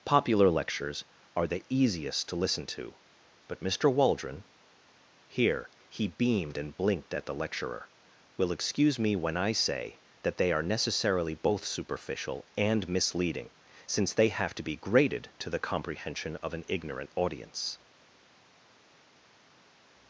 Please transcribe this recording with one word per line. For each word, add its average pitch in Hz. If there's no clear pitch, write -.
Popular 110
lectures 73
are 85
the 85
easiest 101
to 90
listen 85
to, 60
but -
Mister 92
Waldron" 98
(here 82
he 107
beamed 92
and 73
blinked 95
at 71
the 69
lecturer) 71
"will 90
excuse 139
me 107
when 82
I 98
say 62
that 85
they 90
are 78
necessarily 92
both 95
superficial -
and 104
misleading, 87
since -
they 113
have -
to -
be 78
graded 98
to -
the 82
comprehension 78
of 82
an 82
ignorant 73
audience." 73